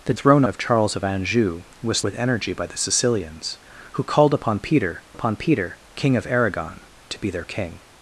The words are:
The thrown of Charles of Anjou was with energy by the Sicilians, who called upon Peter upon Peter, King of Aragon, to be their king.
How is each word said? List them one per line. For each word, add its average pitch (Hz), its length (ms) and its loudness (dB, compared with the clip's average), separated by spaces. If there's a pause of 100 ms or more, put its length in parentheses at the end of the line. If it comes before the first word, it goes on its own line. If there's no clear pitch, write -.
The 135 80 0
thrown 139 320 6
of 98 120 0
Charles 110 380 2
of 95 80 -4
Anjou 95 600 0 (180)
was 113 220 -2
with 101 120 -4
energy 117 380 -2
by 87 140 -6
the - 100 -12
Sicilians, 92 800 -2 (360)
who 131 100 -4
called 151 300 4
upon 110 260 -2
Peter 107 520 0
upon 110 240 -4
Peter, 110 420 -2 (160)
King 135 200 2
of 104 100 -2
Aragon, 101 560 -2 (280)
to - 100 -10
be 104 100 -4
their 87 140 -6
king. 87 380 -8 (200)